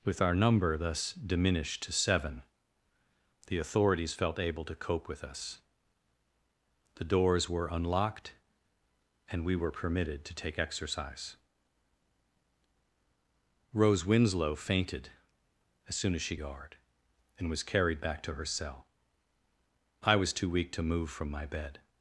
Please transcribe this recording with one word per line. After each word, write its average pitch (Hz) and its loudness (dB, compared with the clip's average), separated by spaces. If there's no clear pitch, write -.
With 92 0
our 90 4
number 92 4
thus 82 -4
diminished 90 0
to - -10
seven, 73 0
the 90 -2
authorities 90 2
felt 82 0
able 82 -2
to 82 -10
cope 82 -4
with 76 -8
us. - -12
The - -6
doors 90 4
were 85 -4
unlocked 87 -2
and 85 -2
we 92 2
were 85 0
permitted 80 -2
to - -12
take 80 -6
exercise. - -6
Rose 107 6
Winslow 92 4
fainted 92 -2
as - -8
soon 92 0
as 78 -4
she - -4
yard, 71 -12
and 85 -4
was 78 -4
carried 85 2
back 78 -4
to 80 -6
her 80 -8
cell. - -8
I 107 4
was 95 2
too 95 -2
weak 85 0
to 82 -4
move 82 0
from 76 -6
my 73 -6
bed. 73 -10